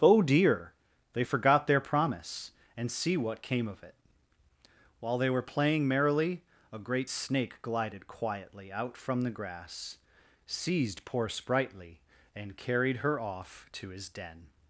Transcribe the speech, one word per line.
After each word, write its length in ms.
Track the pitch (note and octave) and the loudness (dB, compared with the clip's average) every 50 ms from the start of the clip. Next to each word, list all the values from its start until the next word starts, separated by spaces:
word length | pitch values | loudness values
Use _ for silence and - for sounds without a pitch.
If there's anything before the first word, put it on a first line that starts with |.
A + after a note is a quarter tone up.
| D3 | 10
Oh 200 | F3 G#3+ A3+ F#3 | 10 8 8 8
dear! 500 | C3 C3+ D#3+ G3 D#3+ A2+ E2+ E2+ - _ _ _ _ _ _ _ _ - | 6 6 6 8 6 4 2 -2 -16 _ _ _ _ _ _ _ _ -4
they 100 | A#2+ | -4
forgot 460 | B2 - - A#2+ G#2+ C3+ C#3+ C#3+ C#3+ | -2 0 0 4 6 6 6 6 6
their 140 | - C#3+ C#3 | 4 2 2
promise, 680 | - - - D3 D#3+ D3 A2 E2+ - - - - - - _ _ _ _ _ | 2 0 0 2 2 0 -2 -6 -8 -12 -12 -12 -14 -16 _ _ _ _ _
and 120 | - A#2+ A#2+ | -6 -6 -6
see 280 | - - - E3 F#3 | -6 -4 -2 0 0
what 240 | E3 A#2+ A2 A2+ - | 0 0 -2 -4 -6
came 260 | - - B2+ B2 A#2 | -4 -2 -2 -2 -2
of 160 | G#2+ G2 - - | -4 -6 -12 -16
it! 120 | F2 _ _ _ _ _ _ _ _ _ _ _ _ _ _ - _ _ _ - _ _ _ | -20 _ _ _ _ _ _ _ _ _ _ _ _ _ _ -20 _ _ _ -20 _ _ _
While 160 | A#2 A2+ A#2+ | -2 -2 0
they 120 | B2 C3 C3 | 2 2 2
were 120 | B2+ B2+ | 2 0
playing 480 | B2+ - - D3 C#3+ D3 D#3 D#3 C#3+ C3 | -2 -2 -2 0 2 2 2 2 2 2
merrily, 520 | C3 C#3 C#3+ D3 D3 D3+ D#3+ F3 F3+ E3+ _ _ _ _ _ _ | 2 4 4 4 4 2 2 0 -2 -6 _ _ _ _ _ _
a 80 | - G#2+ | -14 -12
great 320 | G2+ A#2+ B2+ B2+ C3+ C3 | -6 -2 -2 -2 -2 -2
snake 540 | - - - - C3 C3+ A#2+ G#2+ - - | -6 -8 -4 -2 0 0 0 -2 -6 -12
glided 440 | - A#2+ A2+ A2+ A2+ G#2+ G#2 G2 - | -6 -4 -2 -2 -2 -4 -6 -12 -16
quietly 640 | - - - A#2 A2 G#2 G2+ F#2 - - G2+ G2 F#2+ | -18 -8 -4 -4 -2 -2 -4 -8 -14 -18 -18 -16 -10
out 280 | F#2+ G#2 A#2+ B2 A#2+ - | -6 -6 -6 -6 -8 -10
from 240 | - - B2+ B2 | -4 -2 0 0
the 80 | B2 B2 | 0 -2
grass, 680 | G#2+ - G#2 F#2 F2 F2 F2 F2 - - - - - _ _ _ _ _ _ _ _ _ _ | -4 -6 -10 -10 -10 -12 -12 -14 -14 -14 -14 -14 -16 _ _ _ _ _ _ _ _ _ _
seized 600 | - - - - D#3+ F3+ E3+ C3 G#2+ F2+ - _ | -12 -10 -6 -2 -2 0 0 0 0 -2 -10 _
poor 240 | - - B2 A2+ G#2 | -4 -2 -2 -2 -2
Sprightly, 680 | - - - - B2+ C3+ C3 A2+ - F#2+ F2 E2+ E2 - _ _ - - _ _ _ | -4 -10 -4 0 0 0 0 -2 -8 -18 -18 -18 -20 -20 _ _ -20 -20 _ _ _
and 240 | G#2 G#2 G2+ F#2 - | -12 -12 -12 -12 -10
carried 400 | - - B2 B2 B2+ C3 C3 A#2+ | -4 -2 0 2 2 0 -2 0
her 200 | - D3 D3+ C3 | -2 -2 -2 -2
off 520 | A#2 G#2 F#2+ F2+ F#2 - - - - - | -4 -6 -6 -8 -10 -14 -16 -20 -20 -16
to 160 | - - - G2 | -14 -12 -12 -12
his 220 | F#2 F#2+ F#2+ - | -12 -12 -14 -12
den. 380 | _ G#2 F#2 E2 E2 E2 F2 D2 _ _ _ | _ -12 -12 -12 -14 -18 -20 -20 _ _ _